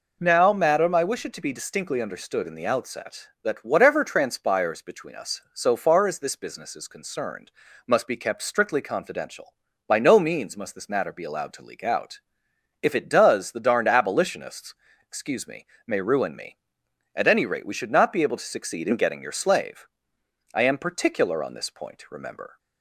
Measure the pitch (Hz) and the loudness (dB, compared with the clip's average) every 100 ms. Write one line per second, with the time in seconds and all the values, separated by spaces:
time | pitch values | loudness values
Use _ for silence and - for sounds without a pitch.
0 | _ _ 175 170 190 202 160 151 170 175 | _ _ 2 6 6 4 2 4 4 2
1 | 175 247 - 208 147 123 - 196 180 127 | 0 -4 -8 -6 -6 -6 -6 -6 -4 -4
2 | 107 92 - 123 82 80 90 131 - - | -4 -8 -6 -6 -6 -6 -2 -2 -4 -14
3 | - - - _ 110 104 110 156 269 294 | -14 -18 -20 _ -6 -6 0 6 6 6
4 | 254 175 131 - 110 95 85 80 - - | 0 0 -2 -2 -2 0 0 -4 -14 -18
5 | 73 52 - - _ - 131 117 165 170 | -18 -16 -10 -10 _ -2 0 2 4 4
6 | 202 165 135 - 87 80 76 - - 80 | 2 -4 -8 -8 -10 -12 -16 -16 -16 -16
7 | 76 - 113 58 - _ - - - 117 | -12 -8 -8 -10 -18 _ -20 -20 0 0
8 | - 117 110 104 - - 202 147 113 107 | 0 -4 -4 -4 -4 -2 0 -2 -4 -8
9 | 87 87 76 - - _ _ _ _ 110 | -6 -8 -8 -12 -20 _ _ _ _ 4
10 | 131 214 156 165 95 104 95 - - 101 | 8 8 6 -4 -6 -10 -12 -14 -6 -4
11 | 85 82 80 76 71 - 58 60 110 98 | -4 -8 -8 -6 -8 -12 -20 -8 -2 -2
12 | - - _ _ _ _ _ _ - 120 | -4 -20 _ _ _ _ _ _ -2 -2
13 | - 165 208 107 90 117 117 120 110 120 | 2 6 6 6 -2 -2 2 4 4 4
14 | 98 113 180 - 67 - - - _ _ | 4 0 0 -4 -14 -16 -18 -20 _ _
15 | _ - - 120 - 55 _ _ - 101 | _ -14 -8 -8 -8 -16 _ _ -4 -2
16 | 95 139 92 65 - _ _ _ _ _ | 2 2 0 -6 -18 _ _ _ _ _
17 | _ - 120 214 113 76 - 101 113 147 | _ 0 2 2 0 -4 -6 -8 0 2
18 | 233 196 143 120 - - - 85 82 110 | 4 2 -2 -2 -8 -10 -8 -6 -2 0
19 | 87 71 69 - 190 180 50 - - _ | 0 -2 -10 -4 2 0 0 -14 -20 _
20 | _ _ _ _ _ - 123 143 175 - | _ _ _ _ _ 0 2 2 -6 -2
21 | 330 - 104 80 65 60 - - 50 - | -2 2 0 0 -6 -8 -12 -12 -14 -14
22 | - 73 65 53 50 - _ _ | -18 -12 -12 -12 -18 -18 _ _